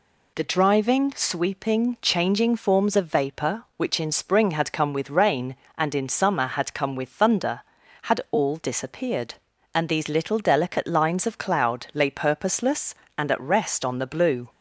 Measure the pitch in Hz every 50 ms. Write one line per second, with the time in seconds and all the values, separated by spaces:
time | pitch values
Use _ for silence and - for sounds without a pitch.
0 | _ _ _ _ _ _ _ - 156 - - 185 185 196 208 214 202 233 254 269
1 | 277 277 269 - - - - 165 170 190 190 _ - 226 220 226 233 247 240 _
2 | - - - 175 175 185 202 202 233 233 240 220 - 208 190 196 202 208 - 208
3 | 180 156 - 151 139 139 _ - 151 156 196 233 - _ _ - 165 - - -
4 | 160 156 151 - - - 185 214 226 190 156 156 147 - - - 151 143 139 139
5 | 135 - 143 170 202 214 156 127 127 127 131 _ _ _ _ - 160 151 143 143
6 | 135 127 - - - 202 196 147 127 127 - 143 139 - _ - 151 139 135 131
7 | 131 - _ - 208 233 226 185 - 117 117 127 - _ _ _ _ _ - -
8 | - - 226 - - _ - - 143 139 151 165 - 135 117 - - 127 - -
9 | 262 254 202 131 120 113 - - _ _ _ _ _ _ _ 165 165 156 165 156
10 | 151 - 151 160 156 - - 226 208 170 143 143 175 175 - - - - 170 156
11 | 156 160 175 185 - 233 214 - - 190 180 147 127 117 120 123 - - _ 147
12 | 143 139 _ - - 147 151 _ - 190 - - 233 254 294 - - - - _
13 | _ _ _ - 147 139 131 - 127 139 180 220 - - - - - 127 127 127
14 | 131 131 - 160 175 165 135 123 120 120 _ _